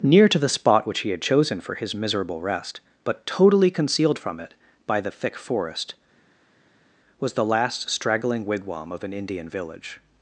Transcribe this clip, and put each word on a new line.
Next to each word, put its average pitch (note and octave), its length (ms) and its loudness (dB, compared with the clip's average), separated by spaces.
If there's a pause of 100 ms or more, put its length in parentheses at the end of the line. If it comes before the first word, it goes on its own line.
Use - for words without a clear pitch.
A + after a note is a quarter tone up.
Near F3+ 260 8
to G3 100 4
the C#3 100 0
spot A2 380 4
which G#2 140 -4
he G#2+ 100 -4
had F2 100 -4
chosen C3+ 400 2
for - 140 -8
his G#2+ 180 -8
miserable G2 480 -4
rest, F#2 400 -6 (220)
but - 240 -4
totally G3 420 6
concealed D#3 480 0
from E2+ 220 -8
it E2 160 -14 (320)
by G#2+ 120 0
the G2 120 -4
thick - 260 -6
forest, F2+ 560 -6 (1300)
was C3 140 -4
the A2 140 0
last A2+ 420 0
straggling A2+ 560 -2
wigwam F#2 480 -6
of F2 100 -8
an G2 100 -8
Indian F#2+ 360 -8
village. F2 520 -10 (200)